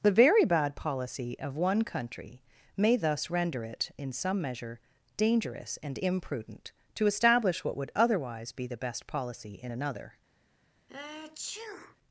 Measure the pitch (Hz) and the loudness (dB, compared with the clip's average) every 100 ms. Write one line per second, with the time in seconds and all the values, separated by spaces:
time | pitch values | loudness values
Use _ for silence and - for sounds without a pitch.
0 | 208 190 262 440 233 165 147 - 156 135 | 6 8 8 8 6 4 2 -2 -4 -2
1 | 127 - 123 - 139 139 180 208 226 147 | -4 -4 -6 -6 -6 0 0 2 0 -4
2 | 120 - 80 - _ _ _ - 214 240 | -6 -10 -14 -16 _ _ _ 0 2 4
3 | 160 147 - 175 175 135 113 - - - | 2 0 0 0 0 -2 -6 -6 -8 -6
4 | 139 - 185 196 143 123 117 120 _ _ | -6 -2 -2 0 -2 -4 -8 -12 _ _
5 | _ - 220 233 139 113 - - 143 131 | _ 0 2 2 0 -8 -8 -8 -6 -2
6 | 185 185 - 127 110 107 - _ _ - | 0 -2 -2 -6 -4 -14 -16 _ _ 2
7 | 214 - 233 240 220 170 143 - 135 - | 2 4 4 6 4 2 -2 -2 -4 2
8 | 233 196 127 113 117 - 123 120 123 - | 4 4 -2 -8 -8 -6 -6 -4 -4 -6
9 | - 147 123 120 107 101 123 120 143 127 | -6 -4 -4 -6 -12 -10 -6 -2 -2 -4
10 | - _ _ _ _ _ _ _ _ 269 | -10 _ _ _ _ _ _ _ _ -14
11 | 294 311 311 311 - 415 440 359 349 _ | -12 -12 -12 -10 -10 -10 -10 -14 -16 _
12 | _ | _